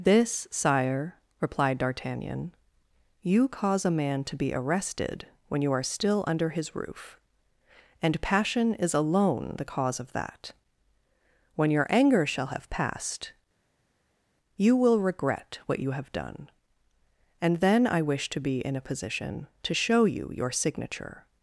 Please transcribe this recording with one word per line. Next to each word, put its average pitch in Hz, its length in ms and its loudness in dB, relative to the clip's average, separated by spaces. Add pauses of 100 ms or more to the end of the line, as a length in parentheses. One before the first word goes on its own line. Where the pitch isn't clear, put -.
"This, 220 460 4
sire," 135 680 0 (200)
replied 135 380 0
D'Artagnan: 131 760 -4 (680)
"you 214 260 4
cause 196 380 -2
a 175 80 2
man 139 300 0
to - 120 -8
be 139 160 -2
arrested - 760 -4 (200)
when 147 140 0
you 143 100 2
are 131 120 0
still 208 420 0
under 160 240 0
his 156 260 -6
roof; - 440 -12 (800)
and 160 180 0
passion 220 540 0
is 170 220 -2
alone 156 640 2
the - 120 -8
cause 127 280 -2
of 127 140 -14
that. - 400 -8 (1040)
When 156 140 2
your 151 220 2
anger 247 340 6
shall 131 220 -4
have - 240 -8
passed, - 600 -6 (1200)
you 220 180 6
will 240 240 6
regret 180 680 -2
what - 120 0
you 131 120 -2
have 135 200 -6
done; 78 380 -8 (920)
and 170 200 2
then 208 260 6
I 170 160 2
wish 143 300 -2
to 151 100 -4
be 131 240 -2
in 135 100 -2
a 131 60 -4
position - 680 -8 (140)
to - 140 -4
show 233 300 4
you 151 280 -2
your 123 180 -2
signature. - 760 -4 (160)